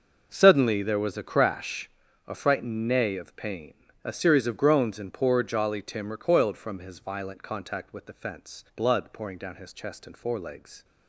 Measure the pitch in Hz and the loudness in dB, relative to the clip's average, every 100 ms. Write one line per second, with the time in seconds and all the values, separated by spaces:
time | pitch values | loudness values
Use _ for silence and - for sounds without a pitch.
0 | _ _ _ - 190 147 123 104 101 104 | _ _ _ 8 8 10 4 0 0 0
1 | 104 104 - 143 117 - - - - _ | -2 -4 -2 2 2 2 -10 -10 -14 _
2 | _ _ - 101 143 139 123 110 113 127 | _ _ -12 -2 0 0 -2 -4 0 2
3 | 110 95 85 - 110 92 76 _ _ _ | 0 -2 -8 -10 -8 -8 -12 _ _ _
4 | - - 180 147 117 104 147 151 117 104 | -10 0 4 4 2 2 4 4 2 -4
5 | 98 - 131 123 107 113 107 107 - 110 | -12 -2 2 2 0 -2 -2 -2 -8 -8
6 | 104 110 - 175 110 92 113 98 90 87 | -8 -6 2 4 4 -2 -10 -10 -12 -12
7 | - 98 95 98 - 107 90 98 - 101 | -8 -8 -8 -12 -10 -10 -6 -8 -8 -14
8 | - - 107 80 - - _ - 117 113 | -14 -10 -10 -10 -16 -18 _ -2 0 0
9 | - - 107 90 95 87 92 - 104 - | -2 -10 -10 -8 -12 -12 -16 -12 -12 -12
10 | - - 120 113 82 71 - - _ _ | -18 -8 -4 -4 -6 -12 -16 -20 _ _